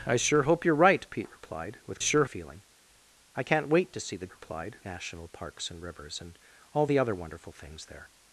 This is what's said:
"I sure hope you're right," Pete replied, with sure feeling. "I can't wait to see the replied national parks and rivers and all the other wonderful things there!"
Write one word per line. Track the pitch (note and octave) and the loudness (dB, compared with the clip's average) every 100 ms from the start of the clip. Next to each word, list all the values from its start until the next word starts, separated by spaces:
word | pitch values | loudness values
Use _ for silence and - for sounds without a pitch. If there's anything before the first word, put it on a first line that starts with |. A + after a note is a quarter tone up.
"I | - | 2
sure | B2 - D3+ | 2 4 4
hope | C3+ E3 | 4 4
you're | F3 | 4
right," | D3 F3+ D#3 - | 6 6 6 0
Pete | - - | -8 -8
replied, | - - D#2 F2 A2+ | -12 -10 -8 -8 -12
with | - G2 | -12 -4
sure | - D3 C3+ | 2 4 2
feeling. | F#2 D#2 E2 _ _ _ _ _ _ _ | -2 -12 -16 _ _ _ _ _ _ _
"I | - | -8
can't | C3 D#3 C#3+ | 2 2 4
wait | E3 F#3 | 2 2
to | - | -8
see | - G2 | -10 -8
the | F2+ | -10
replied | - - D#2+ F2+ - | -14 -12 -8 -8 -10
national | G2+ F2 - E2+ E2+ | -12 -10 -10 -12 -14
parks | - D#2+ - - | -12 -12 -10 -10
and | E2+ | -10
rivers | F2 E2 D2 - | -12 -12 -12 -12
and | E2+ E2+ - - - | -14 -18 -20 -20 -4
all | D3 D3 | 0 2
the | C#3 | 4
other | A#2+ F#2 | 2 -2
wonderful | E2 E2 - | -6 -12 -16
things | - D2+ D#2+ - | -16 -18 -16 -16
there!" | C#2+ D#2 _ _ | -18 -20 _ _